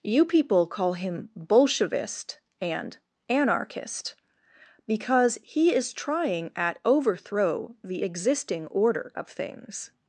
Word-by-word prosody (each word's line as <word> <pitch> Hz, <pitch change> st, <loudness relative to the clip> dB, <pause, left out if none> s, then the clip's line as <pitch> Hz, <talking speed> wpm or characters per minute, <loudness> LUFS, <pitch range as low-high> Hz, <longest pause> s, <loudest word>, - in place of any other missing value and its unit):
You 255 Hz, +11 st, +4 dB
people 295 Hz, -, +4 dB
call 180 Hz, 0 st, -1 dB
him 180 Hz, +4 st, -6 dB
'Bolshevist' 250 Hz, -, +2 dB, 0.2 s
and -, -, -5 dB, 0.3 s
'anarchist,' 275 Hz, +4 st, -1 dB, 0.7 s
because 245 Hz, +2 st, +2 dB
he 325 Hz, +3 st, +2 dB
is 250 Hz, -1 st, 0 dB
trying 285 Hz, -, -3 dB
at 170 Hz, 0 st, -1 dB
overthrow 225 Hz, -3 st, +1 dB
the 185 Hz, -1 st, -6 dB
existing 180 Hz, -, -1 dB
order 230 Hz, -, 0 dB
of -, -, -9 dB
things. -, -, -9 dB
230 Hz, 105 wpm, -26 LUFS, 185-280 Hz, 0.7 s, You